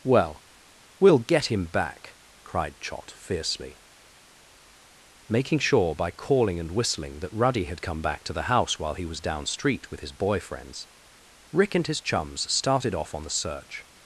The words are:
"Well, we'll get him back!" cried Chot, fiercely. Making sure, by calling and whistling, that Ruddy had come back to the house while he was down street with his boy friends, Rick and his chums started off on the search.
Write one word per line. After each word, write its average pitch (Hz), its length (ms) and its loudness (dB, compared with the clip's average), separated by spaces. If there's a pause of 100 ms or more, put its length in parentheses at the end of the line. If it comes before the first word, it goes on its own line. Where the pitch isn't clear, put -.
"Well, 95 380 6 (580)
we'll 185 200 10
get 143 320 2
him 98 160 0
back!" - 480 -4 (280)
cried 76 380 -2
Chot, - 360 -12
fiercely. 73 600 -6 (1500)
Making 135 300 2
sure, 92 340 4
by 85 160 -2
calling 107 500 2
and 82 120 -6
whistling, 73 480 -2
that 85 120 -8
Ruddy 113 340 2
had 85 180 -10
come 80 180 -4
back 76 220 -4
to - 100 -8
the 78 100 -4
house 110 360 2
while 78 160 -4
he 90 100 -6
was 80 160 -8
down 78 240 -4
street - 460 -4
with 82 80 -10
his 71 120 -12
boy 98 280 0
friends, 65 480 -12 (640)
Rick 190 240 2
and 170 100 2
his 156 160 -4
chums 76 500 -2
started 131 440 0
off 78 180 -4
on 76 80 -6
the 76 80 -10
search. - 560 -6 (200)